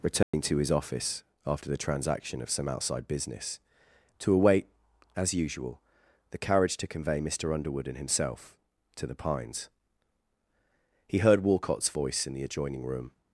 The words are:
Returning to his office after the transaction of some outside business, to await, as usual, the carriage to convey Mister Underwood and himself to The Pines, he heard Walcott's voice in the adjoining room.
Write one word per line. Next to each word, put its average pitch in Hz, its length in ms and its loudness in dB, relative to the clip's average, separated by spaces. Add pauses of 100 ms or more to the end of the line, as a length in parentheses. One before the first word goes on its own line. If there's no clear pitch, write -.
Returning - 400 2
to 76 160 0
his 71 140 2
office - 520 -2 (220)
after 71 240 -4
the 71 80 -2
transaction 71 640 -4
of 60 80 -10
some 69 200 -2
outside 62 360 -4
business, - 540 -8 (600)
to 101 140 4
await, 98 340 6 (460)
as 92 200 0
usual, 69 480 -4 (480)
the - 80 -10
carriage 95 400 4
to 95 100 -6
convey 76 320 -2
Mister 76 320 -4
Underwood 71 340 -4
and 64 120 -10
himself 67 600 -4 (380)
to - 100 -6
The 64 100 -8
Pines, 64 520 -4 (1400)
he 101 120 0
heard 101 260 8
Walcott's - 460 2
voice 69 360 -2
in 67 60 -8
the 67 120 -6
adjoining 67 400 -4
room. 64 280 -6 (220)